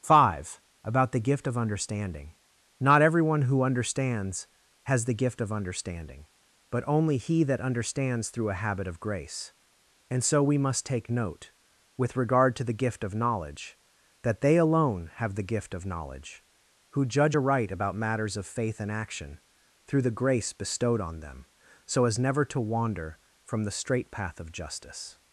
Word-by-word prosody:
Five, - - +6 0.2
about 130 +4 +2
the 125 - +1
gift 140 +4 0
of 125 -3 -2
understanding, 100 -8 -4 0.5
not 145 +3 +8
everyone 155 -2 +5
who 130 +1 +3
understands, 125 -6 -1 0.4
has 130 -3 +2
the 125 - 0
gift 120 +1 -1
of 115 -3 -3
understanding, 90 -8 -7 0.5
but 120 - -1
only 150 0 +3
he 165 +8 +2
that 135 -5 0
understands 125 -1 -2
through 115 -3 -3
a 95 -3 -4
habit 100 -2 -3
of 85 -2 -9
grace: 105 -3 -7 0.6
and 125 0 -1
so 145 +5 +5
we 145 +1 +4
must 135 -4 0
take 120 -3 -3
note, 120 -2 -4 0.5
with 125 0 -2
regard 130 0 +5
to 135 - -4
the 120 -1 -2
gift 115 -3 -2
of 105 -2 -5
knowledge, 110 -10 -3 0.5
that 115 -4 -1
they 145 +4 +6
alone 155 - +3
have 115 -4 -3
the 105 - -3
gift 105 0 -5
of 90 +1 -10
knowledge, 75 -7 -10 0.5
who 140 -1 +2
judge 145 +5 +3
aright 135 -8 +2
about 100 0 -3
matters 110 -1 -2
of 100 - -7
faith 110 -2 -4
and 105 0 -5
action, 95 -9 -7 0.4
through 140 -1 +1
the 125 - +2
grace 125 0 0
bestowed 115 +3 0
on 80 -3 -8
them, 70 -4 -16 0.4
so 125 - +3
as 115 -2 +2
never 135 +4 +2
to 140 -3 -3
wander 105 -9 -3 0.2
from 110 -1 -3
the 100 - -4
straight 125 +3 -2
path 95 -7 -7
of 80 -1 -13
justice. - - -10
115 Hz, 170 wpm, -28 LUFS, 100-130 Hz, 0.6 s, not